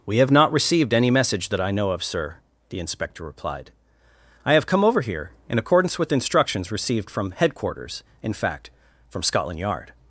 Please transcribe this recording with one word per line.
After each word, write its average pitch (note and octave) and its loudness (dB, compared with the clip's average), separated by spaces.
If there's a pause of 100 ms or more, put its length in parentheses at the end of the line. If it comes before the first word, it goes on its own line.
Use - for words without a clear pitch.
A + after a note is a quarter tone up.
"We G#2 0
have C3 6
not D3+ 8
received D#3 2
any A#2+ 4
message A#2+ 0
that F#2+ -2
I F#2+ 0
know G2 0
of, F2 -4
sir," D#2 -6 (320)
the F#2+ -8
inspector E2 -8
replied. C#2+ -10 (720)
"I C#3+ 2
have D#3 4
come F#3+ 2
over A3+ 4
here E2+ -8 (160)
in A#2 -2
accordance F3+ 2
with E3 -2
instructions C3 0
received G#2+ -4
from G2 -4
headquarters F2+ -4 (200)
in A2+ -4
fact E2+ -6 (380)
from F#2 -8
Scotland D#2+ -2
Yard." F2+ -6 (160)